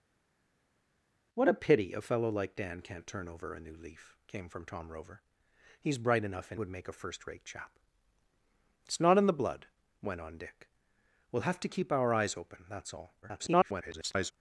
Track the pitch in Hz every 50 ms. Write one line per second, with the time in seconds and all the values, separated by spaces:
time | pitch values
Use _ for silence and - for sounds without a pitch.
0 | _ _ _ _ _ _ _ _ _ _ _ _ _ _ _ _ _ _ _ _
1 | _ _ _ _ _ _ _ 226 262 - - - - - 151 120 98 85 92 101
2 | - - 123 117 117 113 107 104 98 92 _ - 101 90 85 90 - - 101 85
3 | 82 - - 101 90 85 82 82 82 80 82 82 80 80 80 82 82 80 80 -
4 | - - - _ _ - - 104 90 85 - 92 85 - 101 87 82 82 80 80
5 | 78 - 104 - _ _ _ _ _ _ _ _ _ - - _ _ 160 143 120
6 | 113 123 120 113 104 101 92 92 - - - 113 107 90 92 92 - - - -
7 | - 92 82 - - - 82 90 _ - - - - - _ _ _ _ _ _
8 | _ _ _ _ _ _ _ _ _ _ _ _ _ _ _ _ _ - - -
9 | 160 175 185 202 202 196 170 143 113 90 73 - - - _ _ _ _ _ _
10 | - 101 92 85 80 78 82 82 87 - - _ - _ _ _ _ _ _ _
11 | _ _ _ _ _ _ - 120 107 170 180 - - 190 - - 180 - 147 135
12 | 127 120 117 110 107 98 - 90 85 _ - - 90 90 107 98 - - - 78
13 | 87 - _ _ - - 104 - - - 170 175 190 - 101 90 - - 87 -
14 | - - - 98 92 - _ _